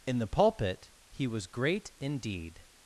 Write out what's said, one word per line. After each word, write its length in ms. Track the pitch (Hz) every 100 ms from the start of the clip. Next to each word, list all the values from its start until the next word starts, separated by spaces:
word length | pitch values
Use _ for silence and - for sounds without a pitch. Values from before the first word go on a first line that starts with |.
| -
In 120 | 123
the 80 | 110
pulpit 600 | - 214 - 101 - - - -
he 160 | - 131
was 200 | 110 95
great 440 | 120 135 202 - -
indeed.' 600 | 139 143 110 95 82 - - -